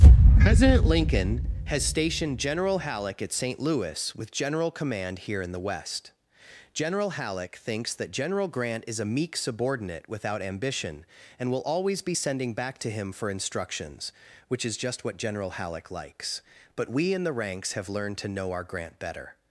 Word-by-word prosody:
President 85 -2 +9
Lincoln 80 -3 +3 0.2
has 145 -3 +1
stationed 155 -4 +2
General 180 +7 +2
Halleck 105 - -4
at - - -5
Saint 125 -1 -1
Louis 155 +3 -1
with 110 -1 -10
general 155 +5 0
command 95 - -4
here 100 +1 -4
in 90 -1 -6
the 90 - -6
West. 100 +2 -5 0.6
General 195 +6 0
Halleck 95 - -5
thinks 115 -1 -3
that - - -6
General 195 +8 0
Grant 120 -7 -3
is 115 -1 -3
a 110 - -2
meek 145 +11 -1
subordinate 120 - -2
without 105 -1 -4
ambition, 95 - -4 0.3
and 125 0 -2
will 130 0 0
always 185 +6 0
be 175 -1 -2
sending 130 -7 0
back 125 +4 -4
to 115 - -3
him 105 -3 -5
for 105 +2 -4
instructions, 95 -1 -4 0.3
which 125 -1 -1
is 110 -3 -1
just 125 0 -3
what - - -5
General 105 -5 -3
Halleck 85 -4 -7
likes, - - -6 0.3
but - - -3
we 155 +11 +2
in 185 -1 -1
the 165 -2 0
ranks 95 -6 -3
have 105 -3 -6
learned 105 0 -4
to 105 - -4
know 95 -2 -4
our 90 0 -4
Grant 85 -3 -9
better." - - -9
115 Hz, 175 wpm, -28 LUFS, 95-145 Hz, 0.6 s, President